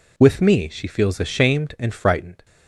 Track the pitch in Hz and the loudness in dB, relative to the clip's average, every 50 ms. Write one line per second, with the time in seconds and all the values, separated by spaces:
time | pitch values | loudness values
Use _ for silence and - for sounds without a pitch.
0 | _ _ _ _ 127 135 - - 180 202 202 113 78 78 - - - - - - | _ _ _ _ 4 4 4 4 2 2 2 2 -2 -8 -12 -12 -12 -8 -2 -2
1 | 104 98 92 - - - - - 131 127 139 147 151 151 - - 117 113 - - | -2 -2 -2 -4 -8 -8 0 0 0 0 0 -2 -6 -8 -10 -8 -8 -8 -8 -2
2 | - 98 90 85 87 87 87 _ _ _ _ _ _ | 0 0 0 0 -6 -14 -20 _ _ _ _ _ _